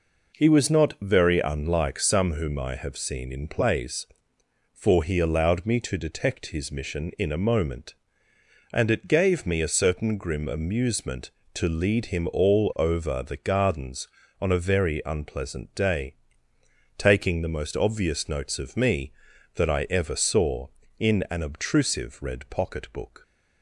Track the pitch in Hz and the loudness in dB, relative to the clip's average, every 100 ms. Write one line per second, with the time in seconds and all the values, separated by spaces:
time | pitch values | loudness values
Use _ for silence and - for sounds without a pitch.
0 | _ _ _ - 151 151 131 156 147 - | _ _ _ 2 6 6 6 4 4 0
1 | 98 98 87 87 - 76 78 85 73 - | 2 6 6 4 2 -2 0 2 0 -2
2 | - 101 92 76 78 71 65 62 73 - | 0 2 2 0 -4 -4 -4 -6 -8 -8
3 | - 65 64 65 78 - 123 78 60 - | -8 -8 -8 -8 -8 -2 0 0 -4 -10
4 | - _ _ _ _ _ _ _ 110 87 | -12 _ _ _ _ _ _ _ 4 4
5 | 78 90 82 80 80 87 95 120 - 90 | 4 0 2 2 2 2 0 -2 -2 -6
6 | 78 - 139 - - 80 69 71 67 - | -6 -4 -4 -4 -8 -8 -6 -8 -6 -6
7 | 82 - 87 78 104 117 78 60 - _ | -6 -4 -4 0 0 0 0 -6 -14 _
8 | _ _ _ _ _ _ _ - 110 113 | _ _ _ _ _ _ _ -2 0 0
9 | - 151 190 175 90 82 78 - 95 90 | 2 2 2 0 0 0 0 2 2 2
10 | 110 107 90 76 76 71 80 113 123 - | -2 -2 -4 -4 -4 -4 -2 -2 -2 -2
11 | - 64 - _ _ - 90 80 92 113 | -6 -10 -12 _ _ -4 -2 0 0 0
12 | 110 87 85 - 98 104 104 - 82 85 | -2 -4 -2 2 4 4 2 0 0 0
13 | 80 65 65 67 - 98 98 80 65 65 | -2 -4 -6 -6 -2 2 2 0 -8 -10
14 | - _ _ _ 95 90 87 98 90 76 | -14 _ _ _ 0 0 2 2 2 -2
15 | - 78 76 71 65 67 - - 98 80 | -4 -6 -6 -8 -8 -10 -10 -2 -2 0
16 | 65 _ _ _ _ _ _ _ _ - | -6 _ _ _ _ _ _ _ _ 2
17 | 101 104 - 85 82 80 76 - 104 110 | 4 6 4 -2 -2 -4 -4 0 0 2
18 | 87 71 - 73 67 - 65 - 123 76 | -2 -2 -4 -6 -4 -8 -6 0 0 0
19 | 67 - - - _ - 80 73 - 92 | -4 -14 -20 -20 _ -2 0 2 0 -2
20 | 80 69 - 110 80 62 65 _ - _ | -2 -2 2 2 2 -2 -10 _ -20 _
21 | 110 104 - 87 78 73 - 156 135 - | 2 2 0 -4 -6 -6 0 0 0 -4
22 | 58 - 69 64 - - 92 - - 69 | -8 -8 -8 -8 -8 -6 -4 -6 -10 -12
23 | - - _ _ _ _ | -12 -18 _ _ _ _